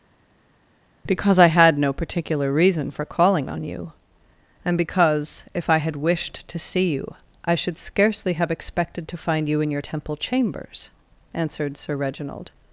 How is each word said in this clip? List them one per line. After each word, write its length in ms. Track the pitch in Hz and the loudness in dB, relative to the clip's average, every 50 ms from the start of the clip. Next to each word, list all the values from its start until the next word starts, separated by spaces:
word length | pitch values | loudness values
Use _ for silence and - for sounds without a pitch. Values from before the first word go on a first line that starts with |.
| _ _ _ _ _ _ _ _ _ _ _ _ _ _ _ _ _ _ _ _ _ | _ _ _ _ _ _ _ _ _ _ _ _ _ _ _ _ _ _ _ _ _
"Because 320 | - 185 - - 202 190 180 | -2 -2 2 4 4 8 8
I 80 | 180 | 8
had 320 | 165 156 175 165 165 151 147 | 8 8 6 6 6 6 4
no 140 | 143 139 | 0 0
particular 600 | 139 - 170 - - 170 160 - 160 143 143 139 | 0 -2 -6 -4 -4 -6 -2 -2 -2 -2 -2 0
reason 380 | 139 151 175 190 180 165 135 117 | 2 4 4 4 2 0 -4 -6
for 140 | - - 147 | -6 -8 -8
calling 440 | _ - - 175 196 196 160 135 151 | _ 0 2 4 4 4 2 -2 -4
on 140 | 156 156 | -6 -8
you; 300 | 156 160 180 - 175 160 - _ _ _ _ _ _ _ _ _ _ _ _ _ - | -8 -8 -8 -8 -10 -12 -14 _ _ _ _ _ _ _ _ _ _ _ _ _ -4
and 120 | 180 175 | -2 0
because, 680 | 170 170 - - 190 175 156 151 151 147 - - - - - _ | 0 -2 -2 2 4 4 4 4 0 -2 -4 -6 -6 -10 -6 _
if 160 | 170 160 - | -4 0 2
I 60 | 160 | 2
had 180 | 160 147 165 147 | 2 2 -2 -4
wished 540 | 143 147 165 175 165 - - - - - - | -2 0 0 0 0 -2 -8 -8 -12 -14 -10
to 100 | - - | -6 -4
see 300 | - - - 180 185 180 | -4 -2 0 0 0 0
you, 260 | 147 131 - - - - _ _ _ _ - | 0 -2 -6 -8 -12 -18 _ _ _ _ -2
I 100 | 170 170 | 0 0
should 240 | 165 - 180 165 - | 0 0 -4 -4 -4
scarcely 540 | - - _ - 202 220 208 - - 190 | -8 -4 _ 2 2 2 2 0 -2 -2
have 180 | 170 151 175 156 | 0 0 0 -2
expected 560 | 165 - - - - 180 170 - - - 160 - | -2 -4 -4 -4 -2 -2 -4 -4 -6 -12 -10 -10
to 80 | - | -12
find 320 | 165 - - 156 156 156 147 | -6 -2 -2 0 0 0 0
you 120 | 151 151 | 0 0
in 100 | 151 151 | 0 0
your 120 | 143 143 | -2 -4
Temple 360 | - - - 151 - - 151 | -4 -6 -8 -8 -6 -8 -8
chambers," 760 | - - - 247 262 254 196 - - - - - - - - _ _ _ _ _ _ _ _ - | -6 -4 -2 0 0 0 0 -2 -6 -12 -8 -4 -4 -4 -4 _ _ _ _ _ _ _ _ -4
answered 420 | - 165 151 - - 151 143 139 | -4 -2 -2 -2 -4 -4 -4 -4
Sir 220 | - - - 147 139 | -8 -6 -6 -4 -2
Reginald. 540 | 143 139 135 - 147 139 113 101 - - _ _ _ _ | -2 -4 -4 -6 -10 -10 -10 -12 -14 -16 _ _ _ _